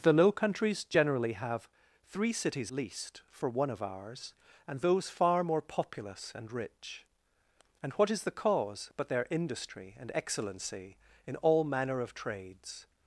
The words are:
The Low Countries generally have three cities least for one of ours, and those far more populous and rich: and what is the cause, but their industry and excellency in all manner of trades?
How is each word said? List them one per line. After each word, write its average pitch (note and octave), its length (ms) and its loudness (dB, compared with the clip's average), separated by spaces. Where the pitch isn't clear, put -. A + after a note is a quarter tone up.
The D#3+ 100 8
Low E3+ 180 10
Countries G#3+ 520 0
generally C3+ 500 4
have A#2 340 -6
three A3 240 -2
cities C3+ 380 -2
least - 520 -8
for - 180 -4
one C3 220 0
of G2+ 100 -6
ours, G2 520 -10
and C3+ 140 -6
those F3+ 280 2
far F3 340 4
more D#3+ 180 0
populous - 720 -6
and A2+ 160 -10
rich: - 560 -8
and C#3 120 -6
what G#3 180 4
is G#3 120 -2
the - 80 -2
cause, B2+ 680 0
but C#3+ 100 -4
their B2 220 2
industry A#2+ 680 -4
and B2 160 -10
excellency G2 840 -6
in C3 100 -6
all D#3+ 280 6
manner C3 380 0
of A#2 100 -6
trades? F#2+ 760 -10